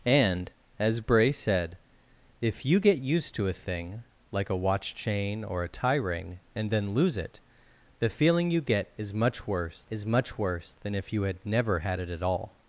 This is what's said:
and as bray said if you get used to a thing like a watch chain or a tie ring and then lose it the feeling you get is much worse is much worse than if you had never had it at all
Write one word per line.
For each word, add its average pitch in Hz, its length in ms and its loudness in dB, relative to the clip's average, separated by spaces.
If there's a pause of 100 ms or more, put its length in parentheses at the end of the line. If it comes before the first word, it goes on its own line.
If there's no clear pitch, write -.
and 104 460 4 (280)
as 113 220 2
bray 113 300 6
said 90 460 0 (640)
if 113 240 -2
you 160 140 4
get 196 180 4
used 135 380 -2
to 98 120 0
a 92 60 0
thing 90 500 -6 (280)
like 98 180 -2
a 98 60 2
watch 95 400 0
chain 104 480 -2
or 92 200 -2
a 85 60 -4
tie 127 260 0
ring 90 440 -4 (160)
and 107 160 -2
then 104 200 0
lose 135 260 2
it 82 220 -8 (600)
the 113 100 2
feeling 170 400 2
you 170 120 0
get 104 360 0
is 101 160 -6
much 110 340 0
worse 87 420 -4
is 104 160 -8
much 120 320 0
worse 90 440 -4
than 104 120 -4
if 98 180 -4
you 104 120 0
had 95 200 -4
never 107 360 0
had 92 200 -2
it 87 100 -6
at 85 120 -4
all 90 340 -2 (120)